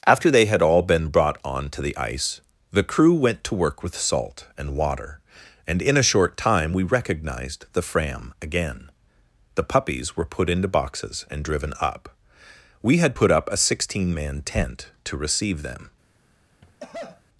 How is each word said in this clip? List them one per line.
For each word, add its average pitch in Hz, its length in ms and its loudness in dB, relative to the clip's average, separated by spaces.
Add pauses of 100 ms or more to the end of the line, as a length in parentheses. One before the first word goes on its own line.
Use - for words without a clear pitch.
After - 260 6
they 117 160 6
had 101 160 4
all 82 180 6
been 82 280 0
brought 76 340 2
on 67 260 -6
to 71 120 -10
the 69 140 -4
ice, - 460 -6 (300)
the 98 120 2
crew 160 300 4
went 127 300 0
to - 120 -4
work 82 280 -2
with 90 120 -8
salt - 520 -4 (100)
and 71 180 -8
water, 73 440 -4 (480)
and 87 120 0
in 139 160 2
a 139 80 4
short 95 340 2
time 85 380 0
we 92 120 0
recognized 76 880 -4
the 90 100 -2
Fram 62 580 -4
again. 78 500 -6 (680)
The 95 80 -2
puppies - 500 -2
were 80 100 -2
put 87 240 -2
into 92 200 0
boxes - 600 -4
and 76 140 -8
driven 76 380 -4
up. - 340 -6 (680)
We 160 180 2
had 147 180 2
put 98 160 4
up 78 180 2
a - 80 -4
sixteen - 580 -2
man 71 280 -6
tent 64 480 -4 (160)
to 76 120 -8
receive 76 440 -2
them. 64 300 -12 (1500)